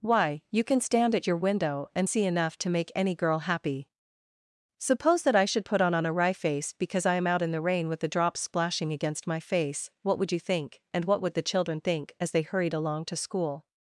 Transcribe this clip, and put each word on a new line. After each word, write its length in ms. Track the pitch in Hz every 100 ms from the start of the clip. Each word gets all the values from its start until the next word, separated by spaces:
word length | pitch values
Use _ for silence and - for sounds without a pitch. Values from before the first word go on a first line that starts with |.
Why, 400 | 214 233 160 147 _
you 140 | 214
can 180 | 233 262
stand 320 | - 233 233
at 140 | 220 -
your 100 | 170
window 540 | 190 202 156 139 139
and 160 | 175 185
see 160 | 226
enough 340 | 196 175 160 -
to 100 | 185
make 200 | 175 170
any 220 | - 190 170
girl 220 | 165 160
happy. 500 | 156 170 151 139 - _ _ _ _ _ _ _ _ _
Suppose 460 | - 254 311 349
that 120 | 285
I 120 | 214 196
should 180 | 220
put 180 | - 196
on 140 | 180
on 100 | 170
a 80 | 165
wry 200 | 170 180
face 420 | 190 165 143 -
because 320 | - 180 190 185
I 80 |
am 140 | 180 175
out 140 | 175
in 100 | 170
the 80 | 165
rain 260 | 165 180 160
with 140 | 160
the 80 | -
drops 320 | 170 170 -
splashing 520 | - 175 170 - 156
against 320 | 151 156 151
my 140 | - 160
face, 520 | - 185 147 147 - _
what 160 | 190 190
would 140 | 185
you 80 | 170
think, 400 | - 180 143 - _
and 120 | 175
what 180 | 170 202
would 120 | 185
the 80 | 165
children 360 | 156 190 170 156
think, 340 | 180 165 143 _
as 140 | 175
they 100 | 165
hurried 320 | 156 190 175
along 300 | 156 156 151
to 120 | 165 170
school?" 500 | - 190 160 143 _ _